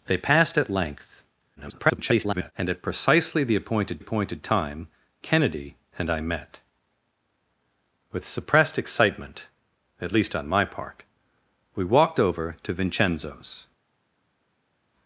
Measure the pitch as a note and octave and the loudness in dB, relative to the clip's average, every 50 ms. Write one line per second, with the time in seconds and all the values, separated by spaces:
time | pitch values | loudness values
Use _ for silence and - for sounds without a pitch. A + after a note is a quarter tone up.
0 | _ - F#2+ F2+ - - C#3+ D#3+ E3 - - D3+ C#3 - G2 F#2+ F2 D2+ C#2 - | _ 0 -2 0 4 4 4 4 4 4 0 -2 -2 0 0 -2 -2 -2 -6 -12
1 | - _ - - _ _ _ _ _ _ _ - D2+ C#2+ - - - - - E2 | -18 _ -20 -20 _ _ _ _ _ _ _ -16 -16 -16 -14 0 2 2 2 2
2 | - - A#2+ A2 - G2+ G2+ F#2 - - _ - F#2 F2 F2 - - F#2 E2+ - | 0 2 2 2 2 0 -2 -2 -4 -6 _ -4 -2 -2 -2 -4 -4 -6 -4 0
3 | - - D3 E3+ - - - D#3+ C#3 A#2 A2 F#2+ - - A#2 G#2+ G2+ - - D2+ | 4 4 4 4 4 0 -2 -2 2 2 2 0 0 0 0 0 0 -2 -4 -8
4 | - - A#2 G#2+ G2 - F2 D2+ - - A2+ G2 D#2 D2 D2 D#2 E2+ - _ _ | -6 -4 -2 -2 -2 -2 -6 -10 -2 0 0 0 0 -2 -6 -10 -12 -14 _ _
5 | _ _ _ _ - - D#3+ D#3+ D3+ F#2+ D2+ D2 C#2 C#2+ - _ _ _ _ - | _ _ _ _ -2 0 2 2 2 2 -2 -4 -10 -12 -16 _ _ _ _ -2
6 | F2+ D#2+ E2 D#2 D#2 E2 E2 D#2 - _ - - _ _ _ _ _ _ _ _ | 0 0 0 -2 -2 -4 -4 -4 -6 _ -20 -20 _ _ _ _ _ _ _ _
7 | _ _ _ _ _ _ _ _ _ _ _ _ _ _ _ _ _ _ _ _ | _ _ _ _ _ _ _ _ _ _ _ _ _ _ _ _ _ _ _ _
8 | _ _ - F#2+ - - - - E2+ - - D#3 D3+ C#3+ - - - - - - | _ _ -8 -8 -6 -6 -8 -8 -2 4 4 4 4 4 0 -4 -4 -4 2 2
9 | A2+ G2+ - - - C#2 - - - - _ _ _ _ _ _ _ _ _ _ | 2 2 2 -2 -12 -14 -14 -18 -20 -20 _ _ _ _ _ _ _ _ _ _
10 | - - G2+ A2+ G2+ - - E2 C#2+ D2+ F2 G2+ F#2+ - - - - - - - | -8 0 0 0 0 2 -2 -6 -4 0 0 0 0 0 -4 -10 -12 -12 -14 -20
11 | - _ _ _ _ _ _ _ _ _ _ _ _ _ _ G#2 F#2 F2 A2+ C#3 | -20 _ _ _ _ _ _ _ _ _ _ _ _ _ _ -4 0 4 4 4
12 | D#3+ E3 - - A2 F#2 F2 - E2 E2+ E2 - - - F2+ F2 F#2+ F#2 - - | 4 4 4 2 2 2 2 -2 -6 -8 -8 -8 -8 -8 -4 -2 -2 -2 2 2
13 | G#2+ F#2 E2+ D2+ D#2+ D#2 D2+ - - - - - - _ _ _ _ _ _ _ | 2 2 2 -2 -6 -10 -12 -12 -16 -16 -16 -18 -20 _ _ _ _ _ _ _
14 | _ _ _ _ _ _ _ _ _ _ _ _ _ _ _ _ _ _ _ _ | _ _ _ _ _ _ _ _ _ _ _ _ _ _ _ _ _ _ _ _
15 | _ | _